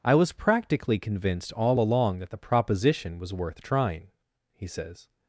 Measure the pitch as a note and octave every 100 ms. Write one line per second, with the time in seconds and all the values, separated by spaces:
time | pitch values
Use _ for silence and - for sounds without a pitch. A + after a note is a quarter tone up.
0 | A#2+ D3 F3 - - A3+ - C#3 - A2
1 | A2 G2+ F#2+ F2 - - A#2 B2+ A2 A#2+
2 | A#2 F#2 F#2 A2 - A#2+ A2+ G2 B2 D#3+
3 | E2+ E2+ F2+ F#2+ E2+ - - C3+ A#2+ E2
4 | F#2+ _ _ _ _ _ F#2+ - E2 F2
5 | _ _